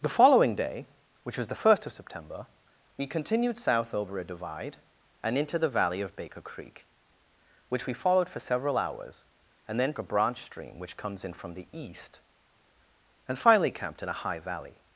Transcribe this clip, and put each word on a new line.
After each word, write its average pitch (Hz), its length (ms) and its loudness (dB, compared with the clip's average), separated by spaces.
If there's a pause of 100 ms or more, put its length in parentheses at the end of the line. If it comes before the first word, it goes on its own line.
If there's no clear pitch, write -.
The 117 60 0
following 226 460 8
day, 92 320 -4 (340)
which - 160 -8
was 117 100 -2
the - 140 -6
first 214 240 6
of - 80 -8
September, 82 540 -12 (500)
we 139 80 -2
continued 220 540 -2
south 117 340 0
over 98 240 -4
a 90 80 -4
divide 87 520 -8 (460)
and 117 140 0
into 151 220 -2
the 160 100 2
valley 98 320 2
of 98 140 -6
Baker 87 260 -10
Creek, - 460 -16 (840)
which 127 160 -4
we 127 80 -4
followed 185 340 2
for - 120 -10
several 127 420 -2
hours, 64 460 -6 (420)
and 110 120 -2
then 135 180 2
a 101 60 -6
branch 107 400 2
stream 69 340 -14
which 90 200 -12
comes 101 260 -6
in 90 100 -6
from 87 220 -10
the 90 160 -12
east, - 500 -14 (1040)
and 165 120 -4
finally 196 320 8
camped 82 320 -8
in 92 60 -4
a - 120 -6
high 90 160 -2
valley. 82 460 -8 (120)